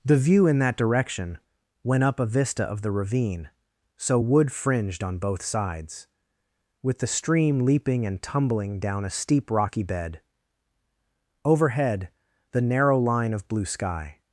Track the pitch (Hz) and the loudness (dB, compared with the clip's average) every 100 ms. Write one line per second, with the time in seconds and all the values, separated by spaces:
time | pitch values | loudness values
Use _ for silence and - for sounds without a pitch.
0 | 127 147 139 196 180 139 131 120 113 123 | 4 4 6 6 6 4 2 2 2 2
1 | 131 - 87 85 _ _ _ _ 120 131 | 0 -6 -8 -10 _ _ _ _ 0 2
2 | 135 131 117 123 135 - 107 104 104 101 | 2 2 0 0 0 -2 -4 -2 -2 -2
3 | 98 127 113 87 76 _ _ _ _ _ | 0 0 0 -4 -10 _ _ _ _ _
4 | - 123 117 143 143 - 139 123 101 90 | 0 2 4 4 2 -2 -2 0 -2 -4
5 | 95 90 101 95 - 107 98 82 80 - | -6 -4 -4 -4 -4 -4 -4 -8 -12 -18
6 | - _ _ _ _ _ _ _ 131 127 | -20 _ _ _ _ _ _ _ -6 -4
7 | 127 - - 165 156 139 123 143 - 127 | -4 -4 0 2 2 2 2 2 0 -2
8 | 107 95 - 143 139 110 101 101 101 98 | -2 -6 -4 -2 0 -2 -4 -4 -4 -4
9 | 98 - - 143 - 110 104 113 98 90 | -4 -8 0 -2 0 0 0 -2 -4 -6
10 | 82 80 _ _ _ _ _ _ _ _ | -6 -12 _ _ _ _ _ _ _ _
11 | _ _ _ _ 147 156 151 120 135 101 | _ _ _ _ 0 2 2 2 -2 -2
12 | 92 _ _ _ _ 123 120 127 143 135 | -6 _ _ _ _ -2 0 2 4 4
13 | 120 117 113 107 - 110 92 - 95 85 | 2 0 0 -4 -4 -4 -4 -4 -6 -6
14 | 76 - _ | -10 -16 _